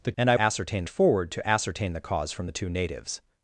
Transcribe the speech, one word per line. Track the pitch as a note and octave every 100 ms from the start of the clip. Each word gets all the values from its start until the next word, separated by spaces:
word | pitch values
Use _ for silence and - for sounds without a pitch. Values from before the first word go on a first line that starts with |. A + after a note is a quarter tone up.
The | - A#2
and | B2
I | A#2+
ascertain | G#2+ - F#2 G#2 E2+
forward | - F#3+ G#2 E2+
to | - G#2+
ascertain | G#2+ - - G2
the | E2
cause | - E2+ D2+
from | -
the | F2
two | - F#2
natives. | F2 F2 B1 - - _ _